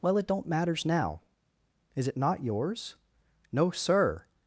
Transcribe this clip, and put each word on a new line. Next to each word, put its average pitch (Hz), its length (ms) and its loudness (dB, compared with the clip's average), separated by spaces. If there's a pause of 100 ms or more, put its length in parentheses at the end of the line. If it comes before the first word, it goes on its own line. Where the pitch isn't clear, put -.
Well 185 160 2
it 202 100 0
don't 196 200 -2
matters 165 400 0
now." 127 340 0 (720)
"Is 131 140 0
it 131 100 -2
not 143 280 0
yours?" 127 520 -4 (560)
"No 165 180 2
sir! 170 540 0 (240)